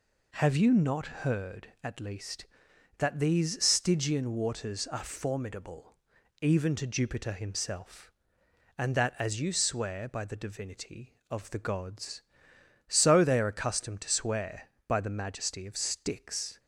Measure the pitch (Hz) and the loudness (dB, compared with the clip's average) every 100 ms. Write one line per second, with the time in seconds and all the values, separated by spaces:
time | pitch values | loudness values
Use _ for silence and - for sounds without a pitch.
0 | _ _ _ - 151 139 226 240 143 147 | _ _ _ 2 2 6 6 6 4 0
1 | - - 139 107 92 - - _ 120 - | -6 -4 -2 -2 -4 -12 -16 _ -10 -8
2 | 104 101 - - - _ _ _ _ - | -8 -8 -10 -12 -14 _ _ _ _ -2
3 | 143 147 147 170 160 220 - - - 170 | 0 2 2 4 2 2 2 2 4 2
4 | 139 147 123 113 110 113 110 101 - 117 | 2 0 0 0 -2 -2 -6 -6 -6 -6
5 | - - 139 135 117 101 95 82 - _ | -8 -6 -2 -2 -4 -8 -12 -14 -18 _
6 | _ _ _ _ 151 156 156 143 131 123 | _ _ _ _ 4 4 4 0 -2 0
7 | 120 117 113 98 107 95 - 90 - - | 0 -2 -6 -6 -6 -4 -6 -8 -10 -20
8 | - _ _ _ _ _ _ - 127 127 | -20 _ _ _ _ _ _ -4 0 2
9 | 123 - 113 107 165 - - 123 104 92 | 2 0 -2 0 -2 0 0 0 -4 -4
10 | 120 113 104 107 110 101 98 90 - - | -6 -6 -6 -6 -8 -8 -12 -12 -14 -14
11 | 123 _ _ 110 - 110 - 95 92 104 | -16 _ _ -8 -6 -6 -2 -4 -4 -10
12 | - - _ _ - - _ _ _ - | -12 -12 _ _ -20 -20 _ _ _ 4
13 | 156 151 151 127 104 - 123 - - 104 | 8 8 8 4 2 -2 -4 -2 -6 -10
14 | - - 113 107 90 - - _ - 110 | -2 -2 0 -2 -4 -10 -16 _ 0 0
15 | 104 104 98 - - 95 95 - - - | 0 -4 -6 -4 -6 -6 -10 -6 -4 -4
16 | - - - - - - | -4 -6 -6 -6 -6 -10